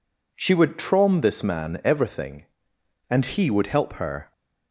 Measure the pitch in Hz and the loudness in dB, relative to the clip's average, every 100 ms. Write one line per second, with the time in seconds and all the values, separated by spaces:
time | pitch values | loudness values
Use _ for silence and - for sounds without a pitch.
0 | _ _ _ - - 180 160 - - 196 | _ _ _ -8 0 4 4 2 0 2
1 | 196 180 110 - 104 82 78 85 120 151 | 4 4 2 0 -2 -2 -4 -2 0 0
2 | 117 - 69 71 _ _ _ _ _ _ | -2 -4 -10 -12 _ _ _ _ _ _
3 | _ 127 127 - 175 101 98 147 - - | _ 0 0 -2 0 0 0 -2 -2 -6
4 | 80 71 - _ _ _ _ | -8 -8 -12 _ _ _ _